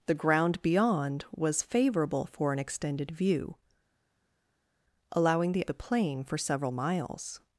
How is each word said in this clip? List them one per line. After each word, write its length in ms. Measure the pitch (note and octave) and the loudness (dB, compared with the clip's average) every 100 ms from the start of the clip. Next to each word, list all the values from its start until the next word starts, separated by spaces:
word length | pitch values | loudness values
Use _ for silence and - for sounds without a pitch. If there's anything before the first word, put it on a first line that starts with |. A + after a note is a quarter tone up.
| - | -2
The 80 | |
ground 460 | D3+ D#3+ D#3 E3+ F3 | 0 2 4 2 0
beyond 600 | E3 F3 A#3 F3 C#3 C#3+ - | 0 2 2 2 -2 -4 -10
was 260 | - D#3 D3+ | -2 2 2
favorable 640 | - A#3+ C4+ G3 D3+ C#3 | 2 2 4 2 2 0
for 260 | C3 - D3 | -2 0 0
an 80 | C#3 | 0
extended 520 | C3+ - D3 C#3+ C#3+ | -2 -4 -4 -2 -4
view, 440 | D#3+ F#3+ D#3+ - - _ _ _ _ _ _ _ _ _ _ _ _ _ _ _ | 0 2 2 -2 -12 _ _ _ _ _ _ _ _ _ _ _ _ _ _ _
allowing 400 | E3+ E3 E3 F3 | 0 2 2 0
the 140 | F3+ - | 0 -2
the 80 | |
plain 500 | - - A#3+ F3+ C3 | -6 -4 -2 0 -4
for 140 | C3+ D#3 | -6 -6
several 340 | - C#3 C3+ | -2 -2 -2
miles. 680 | B2 C#3+ F3+ - - - - _ | -2 -2 -2 -4 -10 -12 -14 _